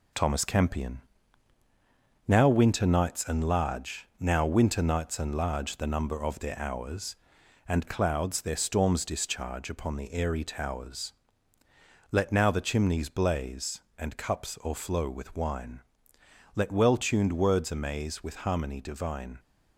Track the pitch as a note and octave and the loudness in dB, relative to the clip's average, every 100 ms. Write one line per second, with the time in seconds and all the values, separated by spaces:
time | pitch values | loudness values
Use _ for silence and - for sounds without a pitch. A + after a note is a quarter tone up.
0 | _ - D#2 C#2+ - G#2 F2 - B1+ B1+ | _ 0 2 2 2 4 4 0 -6 -8
1 | _ _ _ _ _ _ _ _ _ _ | _ _ _ _ _ _ _ _ _ _
2 | _ _ - G#2 C#3 A#2 A#2 - F#2 F2 | _ _ 4 6 8 8 6 6 4 4
3 | F2 - - E2 D#2+ F2 D2 B1+ - - | 4 -2 -4 -2 2 2 0 -4 -10 -14
4 | - _ F2+ E2+ D#2 F#2+ A#2 G#2 E2+ D#2+ | -16 _ 0 2 4 4 4 4 2 0
5 | D#2 - D2+ D2+ E2+ D2 C#2 - D2+ D#2 | -2 -6 -4 -2 -2 -2 -6 -6 -4 -2
6 | D#2 D2+ D2+ D2 D2 - C#2+ B1+ B1+ F2+ | -2 -2 -4 -4 -8 -6 -6 -6 -8 -8
7 | - - _ _ _ _ - E2+ - - | -10 -12 _ _ _ _ -2 -2 0 0
8 | F2+ D2+ F2+ - E2+ D#2 - G#2 F#2+ E2+ | 0 0 -2 -4 -4 -4 0 2 4 2
9 | - - - - B1+ B1+ C2 D#2+ D#2+ C#2+ | 0 -6 -6 -6 -6 -8 -10 -8 -6 -6
10 | C#2 F2 E2+ E2 D#2+ - C#2+ C2 B1+ - | -6 -2 -2 -2 -4 -6 -6 -6 -10 -12
11 | - _ _ _ _ _ _ _ _ _ | -12 _ _ _ _ _ _ _ _ _
12 | _ G2+ F#2+ G2+ G#2 F2+ - A2+ G2+ E2 | _ -2 2 4 4 2 0 2 4 2
13 | D2+ - F#2 D#2 B1+ C2 - - _ - | -2 0 0 0 -6 -8 -10 -10 _ -10
14 | - - - G2 - - D#2+ D2+ - F2 | -8 -8 -6 -6 -6 -10 -8 -8 -4 -2
15 | D2 C2 C2+ E2 D#2+ C2+ A#1+ B1 _ _ | -2 -8 -10 -6 -4 -6 -10 -16 _ _
16 | _ _ _ - _ - G2 G2 A#2 A#2+ | _ _ _ -20 _ -4 -2 4 4 4
17 | - A2 G2+ E2+ G2 F#2+ E2 D2+ D2 D2 | 2 2 2 2 4 4 0 -6 -4 -6
18 | D2+ - D#2 - G2+ F2+ C#2+ C#2 D#2 D2 | -6 -8 -12 -6 -2 -2 -4 -8 -10 -8
19 | E2 C#2+ B1+ B1 _ _ _ | -6 -6 -10 -14 _ _ _